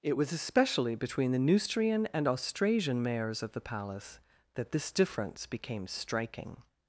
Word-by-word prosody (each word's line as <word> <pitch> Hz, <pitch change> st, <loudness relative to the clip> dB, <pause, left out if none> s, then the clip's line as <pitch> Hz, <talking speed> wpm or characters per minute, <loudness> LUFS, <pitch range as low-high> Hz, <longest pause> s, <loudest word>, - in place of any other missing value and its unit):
It 150 Hz, -, +1 dB
was 150 Hz, +2 st, +1 dB
especially 150 Hz, -, +3 dB
between 125 Hz, +2 st, -1 dB
the 130 Hz, -, +2 dB
Neustrian 215 Hz, -, +3 dB
and 155 Hz, -2 st, +1 dB
Austrasian 130 Hz, -, +1 dB
mayors 115 Hz, -2 st, -2 dB
of 110 Hz, -1 st, -6 dB
the -, -, -6 dB
palace 100 Hz, -3 st, -9 dB, 0.3 s
that 120 Hz, -, -6 dB
this 155 Hz, -1 st, -2 dB
difference 145 Hz, -, 0 dB
became 105 Hz, -5 st, -7 dB
striking. 115 Hz, +4 st, -5 dB
130 Hz, 150 wpm, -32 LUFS, 115-175 Hz, 0.3 s, especially